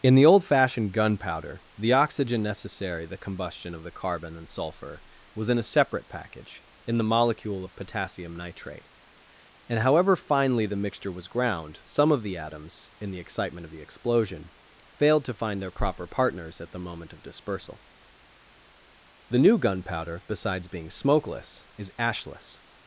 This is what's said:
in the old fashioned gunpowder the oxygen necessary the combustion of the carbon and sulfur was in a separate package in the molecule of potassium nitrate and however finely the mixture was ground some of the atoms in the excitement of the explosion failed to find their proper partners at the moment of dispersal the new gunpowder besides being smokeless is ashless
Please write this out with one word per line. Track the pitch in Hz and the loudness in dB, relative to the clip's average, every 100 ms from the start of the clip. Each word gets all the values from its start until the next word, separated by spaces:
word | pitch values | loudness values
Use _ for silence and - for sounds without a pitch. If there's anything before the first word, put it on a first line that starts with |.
in | 131 | 10
the | 131 | 10
old | 147 196 | 10 8
fashioned | - 139 131 - 104 | 6 4 4 2 0
gunpowder | 104 107 104 98 82 76 - - - | 2 2 2 -2 -6 -8 -14 -16 -4
the | 113 | 2
oxygen | 127 147 - 123 117 | 4 4 0 -2 0
necessary | 107 104 - - 95 85 | -2 -4 -8 -6 -6 -6
the | 82 87 | -8 -8
combustion | - 92 87 - 87 | -8 -6 -6 -8 -10
of | 82 | -10
the | 85 | -12
carbon | - 92 85 82 | -6 -4 -4 -6
and | 82 80 | -12 -12
sulfur | - 80 - 71 76 - - - | -8 -8 -8 -14 -14 -18 -20 -14
was | 107 110 | -4 0
in | 120 | 0
a | 117 | 2
separate | 151 139 - - | 2 2 0 -8
package | 85 - 120 117 - - - - | -14 -14 -18 -18 -20 -20 -14 -2
in | 117 | 0
the | |
molecule | 110 113 120 113 107 98 | 2 4 4 0 -4 -6
of | 92 - | -8 -12
potassium | 95 107 95 - 87 | -8 -6 -6 -8 -12
nitrate | 85 87 - - 73 - - - - - - - _ - | -10 -12 -12 -14 -16 -20 -20 -20 -20 -20 -20 -20 _ -4
and | 117 | 2
however | 120 151 190 180 | 4 4 4 2
finely | - 139 135 120 107 | 2 2 4 2 0
the | 101 | 0
mixture | 104 - 98 | -2 -4 -8
was | 90 - | -8 -6
ground | 120 123 87 76 76 | -2 0 -2 -6 -14
some | - - 151 | -6 2 2
of | 139 | 2
the | 107 87 | 0 -6
atoms | 78 76 78 - - - | -8 -10 -14 -16 -20 -10
in | 101 | -8
the | 92 | -8
excitement | 85 - 98 87 82 | -8 -6 -6 -6 -14
of | |
the | 80 | -14
explosion | 76 - 120 117 101 85 80 - - - - - | -16 -6 2 2 2 -4 -14 -20 -20 -20 -20 2
failed | 147 156 135 | 4 4 0
to | |
find | 117 110 101 | -4 -4 -2
their | 95 | -6
proper | - 104 87 87 | 0 0 0 -6
partners | - 127 85 82 - | 0 0 0 -12 -12
at | 85 | -12
the | 92 | -10
moment | 87 85 82 | -10 -10 -14
of | 80 | -16
dispersal | - - - 95 - - - _ - - - - - - - - - - - _ - | -16 -12 -6 -6 -8 -18 -20 _ -20 -20 -20 -20 -20 -20 -20 -20 -20 -20 -20 _ 0
the | 120 | 6
new | 170 226 | 6 6
gunpowder | 120 92 - 82 82 85 - | 2 0 -4 -6 -6 -10 -6
besides | 104 107 92 85 | -4 -2 -4 -6
being | 90 80 | -10 -10
smokeless | - 131 151 104 76 - - - - | -2 2 2 2 -10 -10 -16 -18 -12
is | 95 - | -12 -2
ashless | 117 107 - 69 - - - - | -2 -2 -10 -14 -16 -16 -20 -20